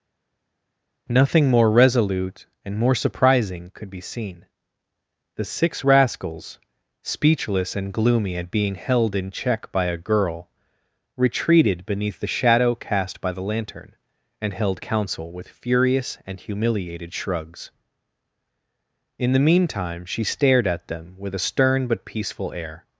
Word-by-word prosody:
Nothing 135 +3 +4
more 115 -3 +5
resolute 110 -7 +3 0.2
and 100 +1 -6
more 125 +3 +3
surprising 105 -9 +1
could 105 - -12
be 95 -1 -11
seen. 95 -4 -8 0.9
The 110 - -4
six 155 +6 -2
rascals, 135 -12 +2 0.4
speechless 105 - 0
and 100 -1 -5
gloomy 110 -3 +1
at 90 0 -6
being 105 0 -1
held 115 +1 0
in 95 -1 -3
check 115 +3 -3
by 95 -1 +1
a 85 -1 -2
girl, 90 -2 -1 0.7
retreated 125 - +3
beneath 105 0 -4
the - - -3
shadow 120 0 +3
cast 100 -5 -4
by 90 -1 -3
the 95 - -9
lantern, 110 +2 -6 0.4
and 105 -2 -4
held 95 -2 -3
counsel 95 -6 -3
with 90 +1 -11
furious 125 +1 0
and 95 -1 -9
humiliated 95 -6 -4
shrugs. 85 -2 -6 1.5
In 125 +1 0
the 130 - +4
meantime 120 - +1
she 110 +5 -3
stared 130 -2 +3
at 85 -1 -3
them 85 +2 -10
with 100 0 -8
a 95 - -4
stern 130 +6 +2
but 115 - -2
peaceful 100 -3 -6
air. 80 0 -9
105 Hz, 135 wpm, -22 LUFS, 90-125 Hz, 1.5 s, more